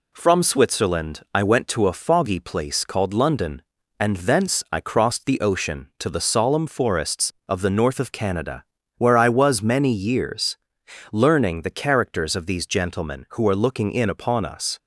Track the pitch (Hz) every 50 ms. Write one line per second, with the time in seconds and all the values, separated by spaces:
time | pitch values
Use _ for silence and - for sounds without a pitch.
0 | _ _ _ - - 170 175 180 170 - - 139 120 - - - 113 92 87 82
1 | 80 78 76 - - _ - 101 101 98 113 131 135 - - 123 104 95 87 -
2 | - - 165 175 156 107 95 87 _ - - 87 76 73 - - - - - 95
3 | 98 92 98 110 131 160 156 104 92 78 71 64 _ _ _ _ _ _ _ _
4 | 104 107 101 90 90 110 135 180 196 185 - - - _ - 82 - - - 120
5 | 110 120 - - _ - 135 - - 104 95 87 - - 78 69 65 _ _ _
6 | - 101 76 85 - - - 117 110 127 147 156 160 151 - - 131 117 92 82
7 | 73 - - - - - _ _ _ - 95 92 98 98 95 104 117 127 131 -
8 | 127 - - - 110 98 90 82 71 - 64 - _ _ _ _ _ _ _ _
9 | 117 120 120 117 117 120 117 123 139 143 135 98 107 110 120 139 143 131 117 98
10 | 92 110 131 113 76 - - - - - - _ _ _ _ _ _ - - -
11 | - - - 107 120 151 165 151 117 90 82 82 80 92 _ - - 143 139 123
12 | 107 _ - 92 80 78 - 98 80 87 95 87 80 _ - 98 90 87 - 92
13 | 82 76 71 67 67 _ - - 113 104 98 98 110 131 - - 110 101 - 123
14 | 117 98 82 - - 123 120 117 92 73 78 - - - - - _